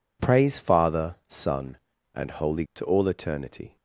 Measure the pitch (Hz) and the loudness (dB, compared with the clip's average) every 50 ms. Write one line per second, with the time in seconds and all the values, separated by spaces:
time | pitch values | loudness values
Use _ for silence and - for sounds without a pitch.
0 | _ _ _ _ - - 123 131 139 143 139 - - - 90 82 82 82 80 80 | _ _ _ _ 2 4 4 4 4 2 0 -4 2 4 4 4 4 4 0 -2
1 | 80 85 87 _ _ _ - - - 85 71 67 67 65 65 _ _ _ _ _ | -4 -4 -8 _ _ _ -6 -4 -2 -2 -2 -2 -6 -10 -14 _ _ _ _ _
2 | _ _ _ - 71 71 - - 78 76 78 82 80 - _ - - - 90 98 | _ _ _ -10 -8 -8 -6 -4 -2 -2 -2 -2 -6 -8 _ -10 -2 2 2 4
3 | 98 95 90 - - 85 76 71 69 67 - - - - _ _ | 4 2 0 -2 -4 -6 -6 -6 -8 -12 -14 -16 -16 -18 _ _